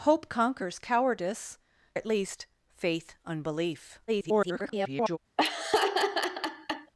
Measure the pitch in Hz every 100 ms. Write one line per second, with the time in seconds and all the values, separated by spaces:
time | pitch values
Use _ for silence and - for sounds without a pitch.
0 | 294 311 - 240 233 269 180 - - 240
1 | 262 220 175 220 - - _ _ _ -
2 | 220 214 190 - - _ _ - 180 165
3 | - - - 160 151 151 170 147 - -
4 | - 214 - 214 180 175 208 208 196 269
5 | 220 165 _ - 320 - - 359 392 339
6 | 392 - 359 - 320 - - 311 -